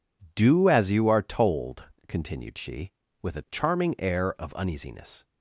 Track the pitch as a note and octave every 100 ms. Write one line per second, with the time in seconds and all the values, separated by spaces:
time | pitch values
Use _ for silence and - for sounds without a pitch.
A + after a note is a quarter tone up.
0 | _ _ - - A2+ E3+ F#3+ C3+ F#2+ G#2
1 | A2 A2 - - G#2+ D2+ B1+ B1 - _
2 | - F2 D#2 C#2 A1+ - - B1 F2+ _
3 | _ _ F2+ D2+ - - D3+ F3+ F3 -
4 | F#2 F2+ F#2 - C#2 - F#2 D2+ C2 A1
5 | - - _ _